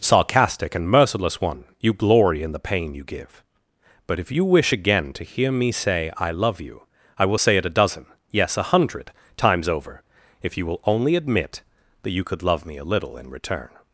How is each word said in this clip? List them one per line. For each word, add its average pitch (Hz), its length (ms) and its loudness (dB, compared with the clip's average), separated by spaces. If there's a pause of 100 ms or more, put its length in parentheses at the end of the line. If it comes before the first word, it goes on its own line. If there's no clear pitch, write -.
"Sarcastic 107 680 2
and 87 160 -4
merciless 113 500 2
one, 80 240 -4 (160)
you 110 140 2
glory 101 480 4
in 80 120 -6
the 76 120 -10
pain 82 300 -4
you 71 80 -12
give! - 400 -14 (640)
But 87 100 -2
if 90 140 -8
you 156 120 0
wish 180 300 4
again 92 400 2
to 85 120 -12
hear 131 280 -2
me 123 200 0
say 85 440 -2
I 85 160 -4
love 90 320 -2
you, 58 220 -14 (340)
I 98 80 4
will 104 140 2
say 107 180 4
it 90 100 2
a 82 80 -4
dozen, 92 340 0 (220)
yes, 98 280 0
a 101 60 -2
hundred, - 480 0 (260)
times 90 320 2
over - 340 -6 (380)
if - 160 -6
you 90 80 -4
will 85 180 -4
only 120 320 2
admit 123 460 -2 (420)
that 104 80 -6
you 92 140 -2
could 82 180 -6
love 82 220 0
me 78 120 -12
a 69 60 -12
little 73 340 -4
in 64 120 -16
return." 65 460 -10 (180)